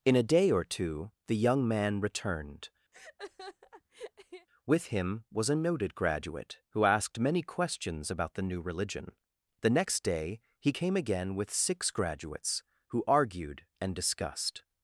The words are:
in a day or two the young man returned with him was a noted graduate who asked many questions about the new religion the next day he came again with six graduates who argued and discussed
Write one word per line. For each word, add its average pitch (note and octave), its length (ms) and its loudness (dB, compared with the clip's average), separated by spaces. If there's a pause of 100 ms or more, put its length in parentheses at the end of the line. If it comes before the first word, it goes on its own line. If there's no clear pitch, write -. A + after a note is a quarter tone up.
in C3 120 6
a B2 80 6
day E3 280 6
or F#2 120 4
two E2+ 480 -4 (160)
the A#2 80 2
young A#2+ 320 4
man G#2 340 2
returned D#2 680 -4 (2000)
with D#3 200 2
him G2+ 460 -2
was G#2+ 160 0
a C#3+ 60 2
noted D#3 400 0
graduate D#2 640 -2 (120)
who G#2+ 140 2
asked G#2 360 2
many D#3+ 240 2
questions F2 640 -4
about E2+ 240 -4
the F#2+ 80 -4
new F#2 180 -2
religion E2+ 520 -6 (480)
the A2+ 100 4
next D#3 320 2
day F2 380 -2 (180)
he C#3+ 140 2
came F3+ 260 -2
again F#2+ 400 -2
with G2+ 140 -2
six - 400 -2
graduates D#2 720 -4 (260)
who A#2 180 0
argued F2+ 600 0 (120)
and F#2+ 160 -2
discussed - 680 -4 (220)